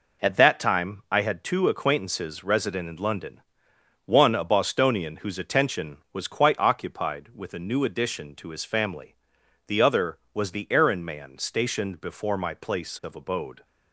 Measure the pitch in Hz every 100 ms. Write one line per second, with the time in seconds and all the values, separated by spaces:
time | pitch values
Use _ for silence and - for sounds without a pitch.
0 | _ _ 98 98 139 - 117 92 90 101
1 | _ 104 104 92 - 185 175 101 135 143
2 | 95 - 82 76 92 107 104 92 85 80
3 | 104 101 71 - _ _ _ _ _ _
4 | - 120 135 110 85 101 92 - 131 110
5 | 80 78 107 87 87 135 139 - 78 73
6 | _ 95 - - 147 - 110 127 90 -
7 | 80 73 71 120 95 87 90 131 131 92
8 | 117 - 73 73 85 78 - 110 107 78
9 | - _ _ _ _ _ _ 107 127 113
10 | 85 - _ 104 101 104 - 135 151 92
11 | 85 73 67 67 - 113 123 - 98 85
12 | 87 - 104 101 87 80 - 98 82 -
13 | 82 80 71 92 69 62 _ _ _